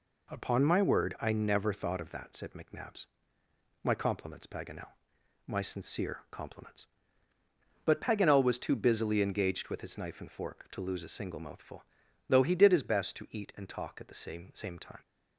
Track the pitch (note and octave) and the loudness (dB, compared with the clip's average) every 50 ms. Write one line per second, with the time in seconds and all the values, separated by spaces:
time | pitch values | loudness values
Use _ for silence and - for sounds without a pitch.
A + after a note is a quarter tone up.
0 | _ _ _ _ _ - D3+ B2+ - - A#2+ B2 C#3 D3+ E3+ G3 G3+ D#3 A2+ F#2 | _ _ _ _ _ -12 -12 -8 -2 2 4 4 4 4 4 4 4 4 4 4
1 | F2 F#2 - - - A2+ A2 A2 G#2+ G#2 G#2 G2+ G2 G#2+ G2 - - F2+ F#2 F2+ | 2 0 -2 -2 0 0 2 2 2 2 2 2 2 0 -2 -2 -2 -2 -2 -4
2 | E2 D#2+ - C#2 C2 - - - G2+ - - E2 D#2+ _ - D#2+ D#2 - _ - | -4 -8 -10 -12 -12 -12 -10 -10 -10 -10 -10 -14 -14 _ -12 -12 -12 -12 _ -16
3 | - _ _ _ _ _ _ _ _ _ _ _ _ _ _ _ - B2+ A2+ - | -18 _ _ _ _ _ _ _ _ _ _ _ _ _ _ _ 0 0 0 2
4 | - B2+ G#2+ - - D#2+ D#2 D2+ - - - E2+ E2 D2+ D#2 E2 - - - _ | 2 0 0 0 -6 -12 -12 -12 -12 -10 -8 -8 -8 -8 -10 -12 -12 -14 -18 _
5 | _ _ _ _ _ _ _ _ _ - A2 G2 F#2+ - - G2+ F#2 - - - | _ _ _ _ _ _ _ _ _ -2 -2 -2 -2 -2 -4 -6 -4 -4 -2 -2
6 | G2 D#2+ D2+ - - _ - - E2 D2 - - D2 - _ - - _ _ _ | -2 -2 -4 -8 -12 _ -10 -10 -10 -10 -10 -16 -18 -16 _ -20 -20 _ _ _
7 | _ _ _ _ _ _ _ _ _ _ _ _ _ _ _ _ _ - D#3 D3+ | _ _ _ _ _ _ _ _ _ _ _ _ _ _ _ _ _ 2 2 2
8 | - - A3 G3 F#3 D#3 C#3+ C#3 C3 B2+ A#2 - - - C#3 A2+ G2 B2 A2+ G#2+ | 2 0 2 4 6 6 6 8 6 4 2 2 0 0 0 4 4 4 4 4
9 | A2 G#2+ G#2+ G#2 G2+ G2 F#2 G2+ F#2+ F#2+ F#2+ - - - G2 - - F#2 - - | 2 2 2 2 2 2 2 2 0 0 0 -2 -6 -6 -8 -8 -6 -10 -6 -6
10 | F#2+ E2+ - - E2+ D#2+ - - F#2 D#2 D#2 _ - - - - F#2 F#2 F#2 F2 | -6 -8 -8 -10 -14 -12 -8 -6 -6 -6 -6 _ -18 -12 -8 -6 -4 -2 -4 -4
11 | E2 E2 - - G#2+ F#2 E2 D#2 D#2+ D2+ D2+ - - - F#2+ F2 - _ _ _ | -4 -6 -6 -6 -6 -6 -6 -8 -8 -10 -10 -14 -14 -16 -16 -16 -16 _ _ _
12 | _ _ _ _ _ - C3 C3 B2+ D3+ F3+ E3 G3+ G3 F#3 D3+ - - A2 G2+ | _ _ _ _ _ 6 6 6 6 6 6 6 8 8 8 4 2 0 0 0
13 | F#2+ - - - - - - G#2+ G2+ - - - G2 - - - E2+ D#2+ - - | 0 -2 -6 -8 -10 -8 -8 -8 -8 -8 -10 -12 -10 -8 -6 -8 -8 -8 -10 -14
14 | - - - - - - E2 E2+ E2+ - _ - - G2 F2 - - - - - | -16 -8 -6 -6 -6 -4 -8 -10 -12 -12 _ -8 -8 -8 -8 -8 -12 -14 -16 -18
15 | _ _ _ _ _ _ _ | _ _ _ _ _ _ _